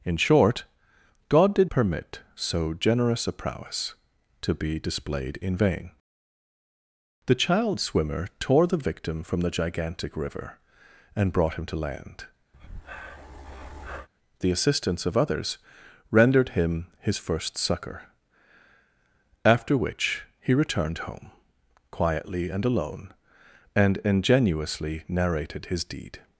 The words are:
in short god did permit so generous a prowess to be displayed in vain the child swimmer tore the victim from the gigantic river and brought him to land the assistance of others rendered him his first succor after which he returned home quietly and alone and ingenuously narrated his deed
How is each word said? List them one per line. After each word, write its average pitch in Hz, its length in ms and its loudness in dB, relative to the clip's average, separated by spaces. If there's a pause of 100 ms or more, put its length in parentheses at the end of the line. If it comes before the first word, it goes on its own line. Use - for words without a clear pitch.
in 87 140 -2
short 120 480 4 (640)
god 185 240 6
did 190 160 4
permit - 520 -2 (140)
so 82 380 -2
generous 117 540 0
a 87 60 -4
prowess - 640 -10 (460)
to 92 120 0
be 78 260 -2
displayed 71 580 -6
in 92 200 -2
vain 85 340 0 (1300)
the 127 100 4
child 196 440 0
swimmer 78 480 -2 (120)
tore 156 280 4
the 175 100 0
victim 80 460 -4
from 87 180 -2
the 87 100 0
gigantic 82 680 -4
river - 420 -8 (560)
and 95 160 2
brought 85 240 2
him 82 120 -6
to 87 100 -6
land - 500 -8 (2000)
the 92 120 2
assistance - 540 0
of 90 120 0
others - 400 -2 (520)
rendered 123 400 6
him 85 500 -2
his - 180 -2
first - 400 -4
succor - 500 -6 (1400)
after 123 340 4
which - 480 -4 (140)
he 127 160 2
returned 85 440 0
home - 300 -10 (640)
quietly 87 580 -2
and 98 160 -2
alone 90 480 -2 (640)
and 98 220 6
ingenuously 87 1120 2
narrated 87 580 -2
his 87 180 -4
deed - 380 -14 (180)